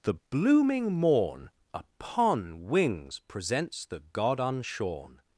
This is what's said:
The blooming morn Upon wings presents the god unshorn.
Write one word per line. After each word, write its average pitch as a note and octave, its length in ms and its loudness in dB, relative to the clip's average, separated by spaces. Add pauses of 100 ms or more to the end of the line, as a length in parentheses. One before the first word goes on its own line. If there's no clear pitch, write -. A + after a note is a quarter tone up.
The G2+ 120 0
blooming B3+ 800 2
morn A2 560 2 (240)
Upon F2+ 920 -2
wings G#2+ 600 0
presents A#2 580 -4
the E2 160 -10 (120)
god B2 260 0
unshorn. G2+ 800 -4 (180)